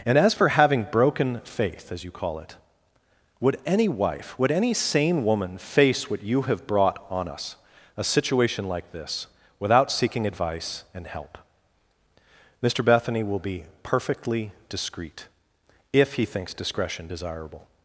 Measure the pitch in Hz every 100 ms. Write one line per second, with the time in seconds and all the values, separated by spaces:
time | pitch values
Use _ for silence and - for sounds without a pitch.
0 | 117 135 196 - 175 156 151 139 101 113
1 | 135 147 131 120 - - 101 82 - 90
2 | 90 - 90 80 80 - _ _ _ _
3 | _ _ _ _ 123 131 151 196 220 107
4 | 95 73 - - 131 160 240 233 - 151
5 | 151 175 107 107 92 92 - - 139 123
6 | - 98 101 131 131 101 - 104 95 -
7 | - 92 87 71 - - _ - _ -
8 | 98 - - 127 120 - 98 87 - 82
9 | 76 - - _ _ _ 101 120 139 -
10 | 120 120 104 - 85 82 - - - 92
11 | 85 80 71 - _ _ _ _ _ _
12 | _ _ _ _ _ _ 120 - 117 117
13 | - 113 104 101 98 90 80 _ - 127
14 | - 139 - 117 107 - _ 95 - -
15 | 82 - - _ _ _ _ _ _ 135
16 | 139 - 113 101 90 - 95 - 92 -
17 | 85 87 85 80 78 76 - _